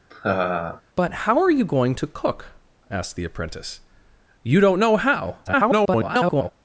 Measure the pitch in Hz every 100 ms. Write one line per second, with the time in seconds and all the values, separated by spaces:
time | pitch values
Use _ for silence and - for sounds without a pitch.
0 | _ - 104 95 90 87 82 - _ -
1 | 175 - - 262 381 294 190 135 123 127
2 | 147 - - - - - _ _ _ 95
3 | - - 85 - 80 - - - _ _
4 | _ _ _ _ 113 165 196 185 226 214
5 | 262 233 165 - - 269 254 214 202 185
6 | - 247 175 - - _